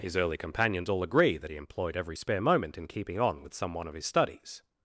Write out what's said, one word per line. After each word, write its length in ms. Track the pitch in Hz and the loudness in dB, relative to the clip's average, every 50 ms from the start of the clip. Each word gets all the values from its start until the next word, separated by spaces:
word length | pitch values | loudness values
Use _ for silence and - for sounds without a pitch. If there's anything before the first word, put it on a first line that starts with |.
His 160 | - 92 82 | -4 0 2
early 180 | 92 90 82 80 | 2 4 2 0
companions 540 | - - 82 - - 113 113 98 90 87 98 | -2 -4 -6 0 2 2 2 2 0 0 0
all 140 | 98 92 90 | 0 0 0
agree 340 | 82 104 151 175 131 85 | 2 4 4 6 6 2
that 140 | 73 71 78 | 0 -6 -8
he 80 | 78 | -8
employed 400 | 73 - _ - - 92 85 80 | -10 -10 _ -4 -2 -2 0 0
every 180 | 90 85 82 80 | -2 -4 -4 -6
spare 260 | - - - 107 | -6 -2 -2 0
moment 380 | 92 107 147 180 147 90 76 - | 2 4 4 4 4 2 -2 -6
in 100 | 92 80 | -10 -10
keeping 320 | - - 110 98 - 87 | -8 -6 -6 -6 -4 0
on 240 | 101 123 110 80 71 | 2 2 2 2 0
with 120 | 71 - - | -10 -14 -6
some 180 | - - 90 | -6 -4 -4
one 160 | 85 85 85 | -4 -4 -6
of 60 | 80 73 | -6 -8
his 120 | 80 - | -8 -8
studies. 560 | - - 170 151 - - - _ - - - _ _ _ _ | 2 4 4 4 4 0 -14 _ -16 -16 -16 _ _ _ _